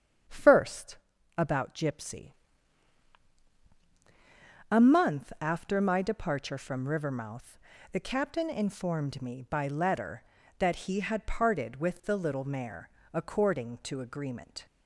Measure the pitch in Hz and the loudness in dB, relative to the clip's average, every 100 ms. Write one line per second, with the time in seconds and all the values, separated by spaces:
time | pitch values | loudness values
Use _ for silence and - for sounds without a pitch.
0 | _ _ - - 294 233 - - - - | _ _ -18 6 8 8 6 -12 -16 -20
1 | _ _ _ - 156 143 117 - 156 - | _ _ _ -4 0 0 -2 -2 -4 -4
2 | - 87 - _ _ _ _ _ _ _ | -12 -12 -16 _ _ _ _ _ _ _
3 | _ - _ _ _ _ - _ _ _ | _ -20 _ _ _ _ -20 _ _ _
4 | _ _ - - - - - 220 247 330 | _ _ -20 -20 -20 -20 2 8 10 8
5 | 330 143 - - 156 165 - 196 196 180 | 6 0 -8 -6 -2 -2 0 0 2 2
6 | 190 214 180 143 - 135 - 131 131 156 | 0 -2 -2 -4 -4 -10 -6 -4 -2 -2
7 | 147 127 110 120 - - - - - 190 | -2 -6 -8 -12 -16 -20 -20 -20 -8 -8
8 | - 254 285 330 330 269 202 - 180 160 | -4 -4 -2 -2 -4 -2 -4 -2 -2 -2
9 | 143 131 127 127 123 151 143 143 180 156 | -2 -4 -8 -10 -6 -4 -2 0 0 0
10 | 92 - - _ - _ 185 170 - 190 | -4 -10 -16 _ -20 _ -2 0 -4 -4
11 | 185 220 - - 226 185 113 131 170 170 | -2 -6 -4 2 2 2 -4 -2 -4 -4
12 | - 208 165 135 135 135 120 85 - _ | -4 -2 -2 -2 -4 -6 -6 -10 -16 _
13 | - 165 - - 208 151 117 120 - 139 | -8 -8 -4 0 2 2 -4 -10 -8 -8
14 | 120 147 139 117 - - - _ | -8 -8 -6 -8 -12 -18 -20 _